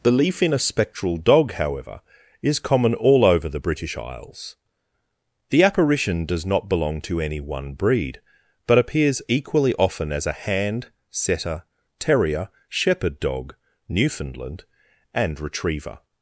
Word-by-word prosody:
Belief 135 +11 +3
in 170 -5 +3
a 140 - +2
spectral 95 -7 -1
dog, 120 - +5
however, 70 -2 -5 0.4
is 145 -1 +1
common 125 -4 +2
all 135 0 +5
over 85 -2 +5
the 75 -1 -6
British 70 - -5
Isles. 60 -1 -12 0.9
The - - +6
apparition 145 - +3
does 85 +1 -4
not 100 +1 -1
belong 75 -2 -1
to 85 -1 -4
any 75 -1 -4
one 70 -1 -8
breed, 65 -1 0 0.5
but 120 - +7
appears 145 +1 +2
equally 135 +1 +1
often 85 -5 0
as 75 +1 -3
a 75 - -1
hand, 105 +5 -3 0.2
setter, - - -2 0.4
terrier, 75 0 +1 0.2
shepherd 70 - 0
dog, 65 0 -5 0.3
Newfoundland 80 - -3 0.5
and 75 -1 -2
retriever. 75 +1 -5
90 Hz, 135 wpm, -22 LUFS, -, 0.9 s, but